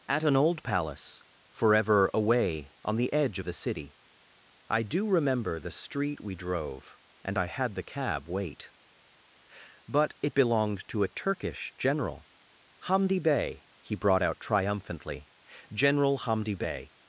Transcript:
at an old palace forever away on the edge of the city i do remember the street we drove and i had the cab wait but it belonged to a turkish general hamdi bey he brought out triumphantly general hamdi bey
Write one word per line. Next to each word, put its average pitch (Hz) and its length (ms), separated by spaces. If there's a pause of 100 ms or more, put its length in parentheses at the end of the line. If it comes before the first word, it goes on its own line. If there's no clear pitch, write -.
at 151 160
an 147 120
old 156 280
palace 85 600 (280)
forever 107 600
away 104 600 (100)
on 110 120
the 120 180
edge 135 260
of 90 80
the 85 80
city 82 420 (720)
i 117 140
do 170 260
remember 131 500
the 80 120
street 143 500
we 98 140
drove 82 640 (260)
and 98 120
i 90 100
had 117 280
the 92 80
cab 87 460
wait 87 440 (1160)
but 143 340
it 147 160
belonged 110 540
to 104 140
a 95 40
turkish - 680
general 117 500 (560)
hamdi 190 380
bey 113 460 (140)
he - 140
brought 95 280
out 82 160
triumphantly 95 920 (420)
general 139 480
hamdi 107 360
bey 76 380 (160)